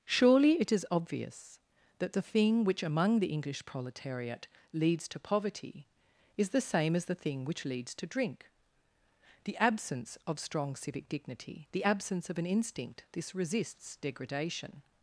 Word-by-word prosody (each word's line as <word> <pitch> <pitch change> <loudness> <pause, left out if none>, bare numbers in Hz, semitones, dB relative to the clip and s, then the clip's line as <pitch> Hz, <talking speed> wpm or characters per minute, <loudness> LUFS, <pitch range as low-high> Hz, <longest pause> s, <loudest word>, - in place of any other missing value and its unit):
Surely 275 +5 +8
it 215 - +1
is 210 -5 +3
obvious 170 0 -4 0.4
that 180 - -2
the 195 - +2
thing 220 +3 +4
which 190 -2 +2
among 175 +8 +4
the 185 - +2
English 140 -2 -4
proletariat 125 -2 -7 0.3
leads 160 +1 +2
to - - -9
poverty 205 -1 -3 0.5
is 205 -2 +2
the 265 - +3
same 170 -9 +2
as 175 -1 0
the 180 - -2
thing 140 -6 -4
which 165 +2 -4
leads 125 -3 -5
to 185 - -7
drink; 260 +7 -3 0.9
the 205 - -6
absence 215 - +1
of 160 -3 -3
strong 140 -4 -3
civic 140 0 -8
dignity, 145 0 -9
the 185 - -2
absence 200 -4 +1
of 180 -1 -4
an 170 - -1
instinct 185 - -2
this 170 +3 -7
resists 185 +3 -3
degradation. 145 +2 -5
170 Hz, 155 wpm, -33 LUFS, 145-205 Hz, 0.9 s, Surely